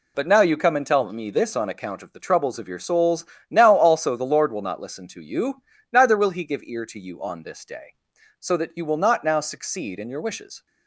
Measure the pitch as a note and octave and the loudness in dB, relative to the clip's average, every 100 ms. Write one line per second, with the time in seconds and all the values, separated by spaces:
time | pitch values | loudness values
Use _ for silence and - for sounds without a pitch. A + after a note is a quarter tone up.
0 | _ C#3 C#3+ G#3+ F#3 D3+ F3 D3+ C#3+ C#3+ | _ -8 4 4 4 2 2 0 0 0
1 | G#2+ A2+ G#2+ B2+ A3 B2+ G#2 F2+ G#2+ F#2+ | 0 -6 -4 -2 -2 -2 -4 -6 -8 -10
2 | F2+ - - F3 C#3+ A#2 F#2 F2+ - F3 | -14 -18 0 2 2 -4 -10 -10 -2 2
3 | E3+ E3 - - _ F#3+ A#3 F#3+ E3 D#3+ | 2 0 -6 -20 _ 6 6 8 6 4
4 | C#3+ A#2+ B2+ D3+ D3+ G#2+ G2 E2+ F#2+ - | 0 -2 0 2 2 -2 -6 -6 -10 -14
5 | F2+ F2+ D2+ B2 B3+ - _ _ _ A#3+ | -16 -16 -8 -4 -4 -6 _ _ _ 4
6 | B3+ G#3 G3+ F3 D3+ C#3+ - A#2 A2+ G#2+ | 6 4 2 -2 -6 -6 -6 -8 -8 -10
7 | F#2 D#2 F#2 E2+ E2 D2+ - C2+ B1+ _ | -12 -8 -8 -8 -12 -16 -14 -14 -14 _
8 | _ _ _ _ - E3+ E3 - D#3 D3+ | _ _ _ _ -4 -2 -2 -6 -6 0
9 | G3+ A#3 D#3+ D#3 D3 - - F#3+ A#2+ F#2 | 0 0 0 -2 -2 -12 -12 -8 -8 -8
10 | A2+ C#3 G#3+ G#3 - - _ _ | -10 -8 -8 -10 -14 -20 _ _